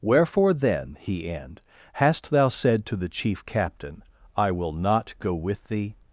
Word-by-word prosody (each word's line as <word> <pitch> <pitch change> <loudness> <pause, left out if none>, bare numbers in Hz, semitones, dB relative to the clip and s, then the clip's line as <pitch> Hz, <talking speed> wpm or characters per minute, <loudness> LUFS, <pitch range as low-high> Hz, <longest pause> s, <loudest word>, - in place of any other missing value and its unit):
"Wherefore, 180 - +5
then," 75 - -1
he 85 -5 -5
end, 70 -7 -10 0.3
"hast 150 +4 +2
thou 140 -3 +6
said 115 -4 +2
to - - -3
the 90 -3 -4
chief 100 -6 -3
captain, - - -4 0.3
I 105 -1 +3
will 90 -3 -3
not 100 +7 +1
go 90 - -2
with 95 +5 -4
thee?" 105 -1 -4
105 Hz, 165 wpm, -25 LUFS, 90-130 Hz, 0.3 s, thou